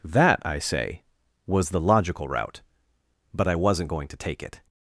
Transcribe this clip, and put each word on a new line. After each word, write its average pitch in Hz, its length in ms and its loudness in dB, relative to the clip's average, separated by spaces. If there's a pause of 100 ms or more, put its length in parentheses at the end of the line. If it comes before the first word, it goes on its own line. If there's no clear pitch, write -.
That, 131 400 4
I 76 160 -4
say, - 440 -4 (420)
was 92 240 2
the 90 120 0
logical 90 460 2
route 64 340 -6 (720)
but 92 140 0
I 87 80 2
wasn't 85 340 2
going 76 200 -4
to - 80 -16
take - 260 -8
it. - 180 -14 (240)